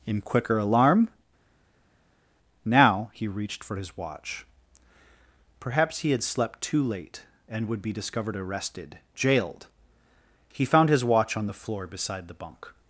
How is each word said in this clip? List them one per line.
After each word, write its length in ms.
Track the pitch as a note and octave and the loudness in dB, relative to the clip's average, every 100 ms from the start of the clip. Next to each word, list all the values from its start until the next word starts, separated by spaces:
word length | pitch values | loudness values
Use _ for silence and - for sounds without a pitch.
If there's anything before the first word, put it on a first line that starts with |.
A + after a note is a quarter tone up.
| - | -4
In 140 | G#2 | -6
quicker 360 | - A#2+ - A2 | 0 0 2 0
alarm, 520 | G#2 A#2 C3+ G3 A3+ _ _ _ _ _ _ _ _ _ _ _ _ _ _ _ | 4 6 6 6 2 _ _ _ _ _ _ _ _ _ _ _ _ _ _ _
now, 460 | G#2+ B2 C3 G2 A2 | 2 6 6 6 -6
he 160 | - A2 | -8 -6
reached 340 | G2 G#2 - | -6 -8 -8
for 140 | - G2 | -10 -10
his 200 | F#2 - | -10 -10
watch. 480 | E2 D2 - - - _ _ _ _ _ _ _ _ _ _ _ | -12 -10 -12 -14 -16 _ _ _ _ _ _ _ _ _ _ _
Perhaps 400 | B2+ C3 D#3+ - | -2 0 0 0
he 100 | D3+ | -2
had 120 | B2+ | 0
slept 380 | - - A2+ - | -2 -2 -2 -4
too 220 | - D3+ | -2 0
late 400 | C3 G2 D#2+ - - _ _ | 0 -4 -10 -20 -20 _ _
and 200 | A2 A2 | -6 -4
would 120 | A2+ | -4
be 120 | G#2 | -4
discovered 420 | G#2 - A#2 G#2+ | -6 -6 -6 -4
arrested, 640 | G2 F#2 G2 - - D2+ - _ | -6 -6 -6 -8 -12 -16 -18 _
jailed! 520 | - C3 C3 F2 - - _ _ _ _ _ _ _ _ | -4 2 2 0 -12 -20 _ _ _ _ _ _ _ _
He 120 | - | -4
found 240 | C3 D#3+ D#3+ | 2 4 6
his 160 | D3 | 2
watch 320 | A#2+ A2+ A2 A2 | 4 2 2 -4
on 100 | G#2 | -6
the 80 | |
floor 320 | G2 - G#2 F2+ | -8 -10 -8 -10
beside 420 | F#2+ - F#2+ F2 | -10 -8 -8 -12
the 60 | |
bunk. 380 | E2+ E2+ - - _ | -16 -16 -16 -20 _